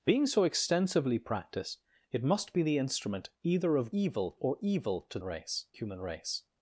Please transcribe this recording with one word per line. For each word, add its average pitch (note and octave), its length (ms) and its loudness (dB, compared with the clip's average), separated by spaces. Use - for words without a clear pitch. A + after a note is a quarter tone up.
Being C4 220 4
so G#3+ 200 4
extensively E3 720 2
practiced, - 640 -6
it A#2+ 120 -2
must F3+ 300 0
be F3 100 2
the D3+ 160 2
instrument G#2 500 -4
either E3+ 340 4
of A#2+ 160 0
evil D#3 500 -2
or C3+ 200 0
evil G2+ 500 -2
to G#2+ 100 -6
race F2 520 -8
human G2 260 -8
race. F2 460 -8